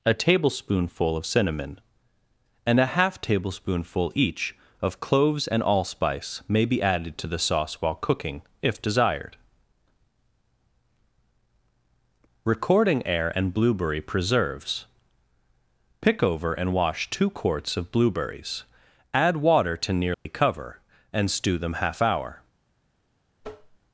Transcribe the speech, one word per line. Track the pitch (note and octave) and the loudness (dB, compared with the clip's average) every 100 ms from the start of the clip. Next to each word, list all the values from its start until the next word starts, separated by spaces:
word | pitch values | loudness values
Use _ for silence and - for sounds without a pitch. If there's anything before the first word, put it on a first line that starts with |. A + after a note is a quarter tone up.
A | A2+ | 0
tablespoonful | A2 - F3+ D3 - - F#2+ F2 - E2 | 2 2 4 2 -2 0 0 0 0 0
of | D#2+ | 0
cinnamon | - A#2+ F#2+ D2+ C#2+ - _ _ _ _ _ _ _ _ | 0 0 2 -2 -6 -12 _ _ _ _ _ _ _ _
and | - A#2+ | 2 2
a | B2+ | 4
half | E3 F#3+ - | 2 0 -2
tablespoonful | - G2+ F#2+ - - F2 E2+ F#2+ F2 | 0 0 0 -6 -2 -2 -2 -2 -2
each | C#3 G#2+ - - - _ _ | 0 -2 -2 -10 -10 _ _
of | F#2+ - | -4 -4
cloves | - C#3 D3+ D3+ - | 0 4 4 0 -2
and | A2+ | 0
allspice | - G2+ F#2 - D#2+ C#2 - - - | 2 2 0 -2 -2 -2 -8 -14 0
may | G#2+ | 2
be | A#2 B2 | 2 2
added | G2 F2+ E2 - | 0 0 -4 -8
to | D#2+ | -6
the | E2 | -4
sauce | - D#2+ D#2 - | 0 0 -2 -2
while | E2 D#2 | -4 -2
cooking | - - D#2+ C#2+ _ _ | -2 -2 -4 -10 _ _
if | C3+ - | -4 -2
desired. | A2 G#2 A2+ D2+ - - _ _ _ _ _ _ _ _ _ _ _ _ _ _ _ _ _ _ _ _ _ _ _ _ _ _ _ _ _ _ | -2 2 2 0 -8 -18 _ _ _ _ _ _ _ _ _ _ _ _ _ _ _ _ _ _ _ _ _ _ _ _ _ _ _ _ _ _
~Recording | A2+ A2+ - F#3+ G#3+ C3+ | -2 -2 4 4 4 2
air | - E2+ E2 | 0 0 0
AND | F#2 F#2+ | 0 0
BLUEBERRY | G2 A#2 G2+ E2 D2+ | 2 2 2 -2 -2
PRESERVES~ | - G2 F2+ B2 D2+ C#2 - - - _ _ _ _ _ _ _ _ _ _ _ | -2 -2 0 0 0 -4 -8 -10 -12 _ _ _ _ _ _ _ _ _ _ _
Pick | - A3 | 2 4
over | G2+ D#2+ E2 | 0 0 -2
and | E2 F#2 | -2 0
wash | F#2 E2+ E2 - | 2 0 -2 -8
two | - G2+ | -2 -2
quarts | - F#2+ D2+ - - | 0 -2 -2 -4 -6
of | E2+ | -2
blueberries, | A#2 A#2 E2+ B1+ - - - - _ _ _ _ | 2 2 0 -6 -8 -12 -12 -14 _ _ _ _
add | C3 E3 D#3+ | 0 0 2
water | D#3 D#3 F2 E2+ | 4 4 2 -2
to | - | 0
nearly | F#2 F2+ F2 - | 0 0 -2 -8
cover | - C#3 F2 B1 - _ _ _ | 0 0 0 -12 -16 _ _ _
and | G#2+ G2+ | -2 -2
stew | - G2+ F2 | 0 0 0
them | E2 | -2
half | E2 F2 - | -2 -4 0
hour. | A2+ F2 B1 - _ _ _ _ _ _ _ _ _ _ - G#4+ - _ _ | 0 0 -4 -14 _ _ _ _ _ _ _ _ _ _ -18 -18 -20 _ _